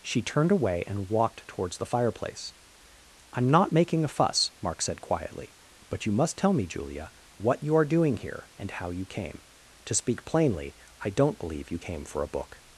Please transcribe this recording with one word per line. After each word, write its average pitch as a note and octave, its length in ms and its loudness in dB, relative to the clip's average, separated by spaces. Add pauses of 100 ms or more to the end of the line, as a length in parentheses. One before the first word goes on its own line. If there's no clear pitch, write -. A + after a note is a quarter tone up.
She - 200 -2
turned D3+ 300 2
away G2+ 360 2
and G2 220 -4
walked A2 380 0
towards F#2 300 -4
the - 80 -6
fireplace. - 680 -2 (800)
"I'm B2 160 2
not D#3+ 220 6
making E3 320 4
a D3+ 40 0
fuss," - 440 0 (100)
Mark E2+ 200 -4
said E2+ 200 -4
quietly, - 520 -6 (360)
"but - 160 -6
you A2 60 0
must C3 260 2
tell G3 160 4
me, A#2+ 120 2
Julia, C#2+ 460 -8 (260)
what A#2 260 0
you D3+ 120 2
are D#3+ 100 6
doing D#3 320 2
here, - 400 -10
and F#2+ 140 -8
how F2 180 -6
you F2+ 160 -4
came. - 360 -8 (440)
To - 80 -4
speak - 320 0
plainly, G#2 500 2 (260)
I - 80 -4
don't C#3 300 2
believe D#2 320 -6
you E2+ 80 -4
came D#2 280 -6
for D2 180 -4
a D2 60 -2
book." - 320 -8 (160)